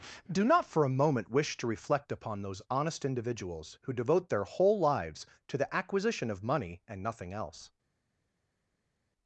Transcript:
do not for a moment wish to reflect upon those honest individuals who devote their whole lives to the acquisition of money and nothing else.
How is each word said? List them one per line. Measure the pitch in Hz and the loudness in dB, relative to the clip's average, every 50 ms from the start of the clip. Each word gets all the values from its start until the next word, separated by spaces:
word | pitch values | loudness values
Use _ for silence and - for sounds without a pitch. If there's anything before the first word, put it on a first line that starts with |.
| - - - - _ - | -18 -18 -20 -18 _ -2
do | 160 185 208 | 2 2 6
not | 247 330 349 - | 6 6 6 4
for | - - 160 147 | 2 2 2 4
a | 131 | 4
moment | 131 131 143 160 139 117 98 - | 4 4 4 4 4 2 0 2
wish | 110 139 151 - - | 0 0 2 0 -4
to | - - | -4 -2
reflect | 117 110 - - - 147 143 - - | -2 -2 -2 0 0 0 0 0 -6
upon | 117 - - 113 107 101 | -8 -8 -6 -8 -6 -6
those | 98 98 95 98 - _ | -6 -8 -8 -10 -6 _
honest | 127 135 147 165 151 - - | -2 -2 -2 -2 -4 -4 -4
individuals | 139 131 123 107 120 120 - 104 90 85 80 78 - - _ | -4 -4 -2 -2 -4 -6 -4 -6 -8 -8 -10 -10 -14 -18 _
who | _ - | _ -6
devote | 127 117 120 120 160 185 180 _ | -4 -2 2 4 2 2 2 _
their | 120 104 98 | 0 0 0
whole | - - - 180 196 220 208 | -2 0 4 4 4 4 4
lives | 165 147 139 110 85 82 78 - - - - _ _ - | 2 2 2 0 -2 -6 -10 -14 -18 -20 -20 _ _ -8
to | - | -2
the | 127 135 - - | -2 -2 -2 -2
acquisition | 175 190 - 196 196 185 233 220 - 135 113 | -6 -4 -2 -2 0 0 0 -2 -2 -4 -4
of | 104 92 | -4 -4
money | 101 117 143 156 104 85 87 - _ | -2 -2 -2 -2 -2 -6 -10 -14 _
and | - 107 95 | -14 -12 -6
nothing | 92 113 113 - 95 87 | -6 -6 -6 -8 -12 -10
else. | 95 107 98 73 - - - - _ _ _ _ _ _ _ _ _ _ _ _ _ _ _ _ _ _ _ _ _ _ _ _ _ _ _ _ _ _ _ | -8 -8 -8 -10 -10 -18 -20 -20 _ _ _ _ _ _ _ _ _ _ _ _ _ _ _ _ _ _ _ _ _ _ _ _ _ _ _ _ _ _ _